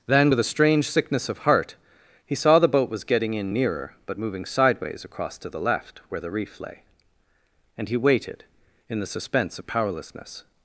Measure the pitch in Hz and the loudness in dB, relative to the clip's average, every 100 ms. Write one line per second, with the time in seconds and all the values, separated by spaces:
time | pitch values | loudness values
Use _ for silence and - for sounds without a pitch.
0 | - 139 143 123 - - 151 151 139 165 | 4 4 6 4 2 2 4 4 2 -2
1 | - 131 - 104 147 117 - - _ _ | 0 -4 -4 -2 2 2 0 -14 _ _
2 | _ _ _ 139 151 160 160 135 127 107 | _ _ _ 0 6 6 6 4 2 -4
3 | - 120 110 110 98 107 127 78 69 _ | 0 0 0 -2 -2 0 0 -2 -8 _
4 | - 95 110 92 92 - 131 113 78 78 | -10 -6 -6 -6 -6 2 2 2 -6 -8
5 | - - 82 - 87 82 101 104 - - | -12 -8 -8 -8 -10 -4 -2 -2 -6 -20
6 | _ 87 85 104 101 - - - _ _ | _ -8 -6 -6 -6 -10 -12 -14 _ _
7 | _ _ _ _ _ _ _ - 104 120 | _ _ _ _ _ _ _ -10 -4 0
8 | 135 123 - - - _ _ _ _ 110 | 2 2 0 -14 -18 _ _ _ _ -6
9 | 98 104 - 135 92 - - 117 104 82 | -4 -8 -2 -2 -2 -8 -6 -4 -2 -6
10 | - - - - _ _ | -10 -16 -16 -20 _ _